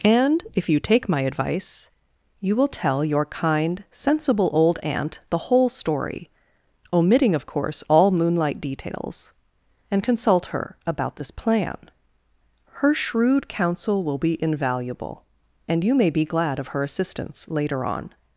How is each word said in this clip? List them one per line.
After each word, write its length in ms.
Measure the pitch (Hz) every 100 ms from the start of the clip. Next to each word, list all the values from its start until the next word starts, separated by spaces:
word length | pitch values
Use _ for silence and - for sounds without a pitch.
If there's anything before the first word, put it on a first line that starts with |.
And 400 | 208 233 269 320 453
if 120 | - -
you 120 | 151
take 280 | - 233 -
my 140 | 147
advice, 680 | 135 - 139 143 - - - _ _ _ _ _
you 160 | 190
will 120 | 214 277
tell 380 | - 156 135
your 200 | 151 147
kind, 580 | 151 - 165 156 160 180 -
sensible 580 | - - 302 - 214 185
old 280 | 151 160 170
aunt 380 | 147 - 151 - _
the 180 | 170 -
whole 220 | 254 254
story, 600 | - - 143 - - - _ _ _ _ _ _
omitting 440 | 175 175 247 240
of 100 | 156
course 380 | - 143 139 - -
all 200 | 156 196
moonlight 540 | 180 170 170 151 -
details, 720 | 147 135 - - - - - _ _ _ _ _ _
and 140 | 196
consult 440 | 220 240 233 185 -
her 300 | - - -
about 300 | - 147 123
this 160 | - 139
plan. 460 | - 226 226 - - - _ _ _ _ _ _ _ _
Her 200 | - 285
shrewd 540 | 302 - 226 240 277 -
counsel 560 | - 175 175 - 202
will 160 | 160 139
be 220 | 165 165
invaluable, 840 | 160 151 135 127 123 - - - _ _ _ _ -
and 160 | 170
you 120 | 196
may 160 | 269 185
be 140 | 156
glad 340 | 156 165 165 135
of 100 | 139
her 140 | 143
assistance 640 | 143 - 190 - - - -
later 340 | 156 147 135
on." 300 | 123 69 - _ _